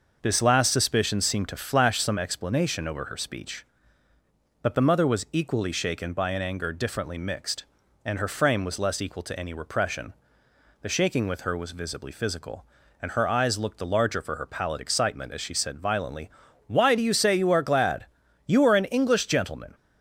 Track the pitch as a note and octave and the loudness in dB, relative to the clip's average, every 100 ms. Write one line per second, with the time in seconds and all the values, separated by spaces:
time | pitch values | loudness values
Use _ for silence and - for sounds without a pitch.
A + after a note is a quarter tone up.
0 | _ _ A2+ - A#2 B2+ B2 A#2 - A#2 | _ _ 0 4 6 6 6 2 2 2
1 | G#2 G#2 - G#2 F#2 - - C3+ B2 - | 2 0 0 0 -2 -6 0 4 4 4
2 | - G2+ F#2 - F2+ C3 F3 - D#2+ D2 | -2 -2 -4 -6 -2 0 0 -2 -6 -6
3 | C2 - - B1+ - - _ _ _ _ | -8 -8 -8 -10 -12 -14 _ _ _ _
4 | _ _ _ _ _ _ A#2 - C3+ E3+ | _ _ _ _ _ _ 0 4 4 4
5 | D#3 A2 - D#3+ D3+ A#2+ F#2 F2 F2+ E2+ | 4 2 0 -4 0 -2 0 -2 -4 -4
6 | F2 F2 F#2 F#2+ F#2 F#2 E2+ E2 A#2 - | -4 -2 -2 -2 -2 -4 -6 -4 -4 -4
7 | D#2 E2+ F#2 E2+ - - - _ _ _ | -6 -6 -6 -6 -6 -10 -10 _ _ _
8 | - G2+ G2+ - D3 A2 F#2 - G2 - | -6 -4 -4 2 2 2 -2 -2 -2 -2
9 | F#2+ - - G2 F2 D#2+ D#2+ A#2 F#2+ - | -6 -8 -8 -8 -8 -8 -4 -2 -2 -4
10 | A#1 - _ _ _ _ _ _ G2+ - | -10 -16 _ _ _ _ _ _ -4 0
11 | F3+ C3+ G2+ F2+ F2+ F2 E2+ F2 E2+ D2 | 0 0 -2 -2 -4 -4 -6 -8 -8 -8
12 | C#2 - A2 F2 - G#1+ - _ _ _ | -12 -6 -4 -4 -10 -14 -16 _ _ _
13 | F2 - F#2+ A#2+ B2+ G#2 G#2+ - F2 G#2 | -6 0 0 2 0 -2 -4 -6 0 2
14 | A#2 F2+ - D#2 C#2+ - F2 D2 - - | 2 -2 -6 -8 -8 -4 -4 -4 -4 0
15 | A2+ - C2 D#2 - E2 - C#2+ G2 G#2+ | 0 -2 -10 -10 -6 -4 -4 -4 -2 -2
16 | C#2+ D2+ D#2 - - _ - A2 B3+ A#3+ | -4 -8 -12 -18 -20 _ -2 2 4 4
17 | A3+ G3+ G#3 F#3+ F3+ E3+ C#3+ C#3 A2 C2+ | 2 2 4 4 4 2 4 2 2 0
18 | - _ _ _ - A3 C4+ G3+ F#3+ B3 | -8 _ _ _ 2 6 6 6 4 0
19 | C4 A#3 - C#3+ F#2 C2+ A#1 - _ _ | 2 2 2 0 0 -8 -12 -20 _ _